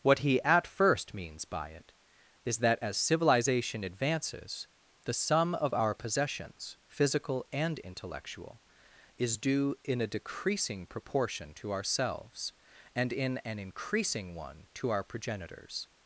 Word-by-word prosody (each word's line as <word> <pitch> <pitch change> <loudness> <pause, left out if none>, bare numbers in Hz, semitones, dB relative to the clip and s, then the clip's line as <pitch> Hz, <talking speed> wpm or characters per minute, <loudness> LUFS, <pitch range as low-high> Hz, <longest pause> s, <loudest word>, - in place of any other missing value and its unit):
What 140 0 +7
he 135 -3 +4
at 170 +4 +7
first 195 0 +4
means 80 -6 -7
by - - -6
it, - - -19 0.5
is 115 -2 +1
that 115 0 +4
as 100 -1 -2
civilization 125 -8 +4
advances, 135 - -2 0.4
the - - -2
sum 165 +3 +4
of 145 -5 0
our 110 -1 +3
possessions, 120 +6 -3
physical 145 -2 +1
and 155 +2 -1
intellectual, 90 0 -11 0.6
is 120 -2 +1
due 140 +4 +2
in 130 -3 -1
a 110 - +1
decreasing 110 - -2
proportion 75 - -3
to 105 +6 -8
ourselves, 95 0 -1 0.4
and 125 0 +1
in 130 -1 -1
an 110 -2 -7
increasing 100 - -2
one 80 -5 -13
to - - -3
our 100 - +1
progenitors. 110 -6 -7
125 Hz, 135 wpm, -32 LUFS, 105-145 Hz, 0.6 s, What